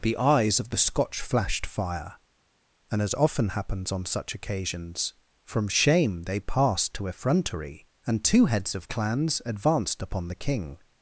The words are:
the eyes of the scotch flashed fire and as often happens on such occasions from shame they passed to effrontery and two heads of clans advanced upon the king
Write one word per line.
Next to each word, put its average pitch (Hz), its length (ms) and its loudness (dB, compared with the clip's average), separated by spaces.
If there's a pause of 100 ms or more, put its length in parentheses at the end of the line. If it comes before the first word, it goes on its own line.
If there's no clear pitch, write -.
the 110 160 2
eyes 120 420 4
of 107 100 -4
the 107 80 -2
scotch - 440 0
flashed - 440 0
fire 87 500 -4 (760)
and 110 100 2
as 101 120 0
often 131 360 2
happens 98 420 -2
on 92 140 -4
such - 280 -6
occasions 90 800 -6 (300)
from 104 240 -2
shame 131 560 2
they 98 160 -4
passed 131 540 0
to 101 140 -4
effrontery 90 800 -2 (180)
and 113 180 0
two 240 220 6
heads 110 280 0
of 92 160 -8
clans 120 580 -2
advanced 120 560 0
upon 90 260 -4
the 87 60 -6
king 85 440 -2 (240)